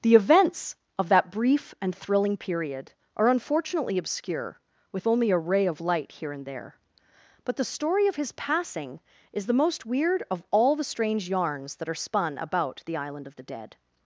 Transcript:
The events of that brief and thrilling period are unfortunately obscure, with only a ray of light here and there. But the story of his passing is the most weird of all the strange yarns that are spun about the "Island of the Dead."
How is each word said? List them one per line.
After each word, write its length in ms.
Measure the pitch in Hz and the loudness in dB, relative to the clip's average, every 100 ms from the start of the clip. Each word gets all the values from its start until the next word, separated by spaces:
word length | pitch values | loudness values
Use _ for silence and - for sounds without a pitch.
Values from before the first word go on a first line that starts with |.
The 140 | 233 | 8
events 600 | 226 196 339 359 - - - _ - | 8 10 6 6 0 -14 -16 _ -4
of 120 | 170 | 4
that 220 | 190 175 | 4 4
brief 440 | 202 240 285 - - | -2 2 2 0 -6
and 140 | 185 | -6
thrilling 420 | 180 - 202 202 | -6 0 2 2
period 580 | 202 - 170 156 135 - _ _ | -2 -4 -4 -4 -8 -12 _ _
are 140 | - 226 | 2 2
unfortunately 720 | 254 - 302 311 349 - 185 | 2 2 -2 0 -4 -2 -2
obscure, 600 | 165 - - 156 110 - _ _ _ | -4 -8 -4 -4 -6 -10 _ _ _
with 140 | 190 | -4
only 240 | 226 233 233 | 0 2 2
a 80 | 180 | 2
ray 300 | 160 196 190 | 2 2 2
of 140 | 147 | -2
light 320 | 170 170 139 | -2 -2 -4
here 180 | - 151 | -10 -10
and 120 | 143 | -8
there. 320 | 139 131 110 _ _ _ _ _ _ _ | -10 -12 -12 _ _ _ _ _ _ _
But 100 | - | -8
the 80 | 247 | -4
story 440 | 254 - 302 392 403 | -4 -4 -2 2 2
of 80 | |
his 160 | - 285 | 0 -8
passing 680 | - - 320 349 165 139 147 _ _ _ | -8 -4 -4 -4 -10 -10 -12 _ _ _
is 140 | 202 | -6
the 80 | 196 | 0
most 320 | 247 330 330 | 2 2 -2
weird 380 | 220 254 330 370 - | -4 0 0 0 -2
of 120 | 180 - | -8 0
all 260 | 208 247 | 2 4
the 80 | 302 | 2
strange 460 | 294 - 220 220 180 | -2 -2 -2 -2 -2
yarns 460 | 185 170 143 139 | -2 0 -4 -10
that 140 | - 160 | -10 -8
are 60 | |
spun 440 | 156 - 208 165 143 | -6 -2 -2 -2 -4
about 420 | 156 180 143 - - | -2 -2 -2 -4 -8
the 100 | 160 | -6
"Island 300 | 143 143 143 | -6 -8 -12
of 80 | |
the 80 | 139 | -16
Dead." 320 | 147 123 107 - _ _ | -12 -10 -12 -18 _ _